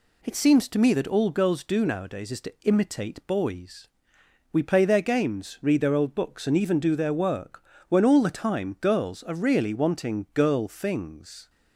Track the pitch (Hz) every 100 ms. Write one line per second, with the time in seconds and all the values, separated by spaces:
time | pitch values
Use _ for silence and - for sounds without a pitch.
0 | _ _ - - 294 285 - 208 247 147
1 | 135 196 214 147 185 170 - 208 202 101
2 | 95 101 104 123 - _ 208 208 202 -
3 | 107 - - 196 147 90 90 - - _
4 | _ _ _ _ _ 160 151 190 190 208
5 | 196 247 160 101 98 - 139 147 143 147
6 | 143 208 - - 139 156 190 165 160 156
7 | 156 151 185 117 - - _ - _ 185
8 | 226 294 202 - 226 160 95 98 190 214
9 | 95 92 - 165 240 240 107 110 156 165
10 | 123 107 101 - 151 135 107 - 202 156
11 | 80 78 85 - - _ _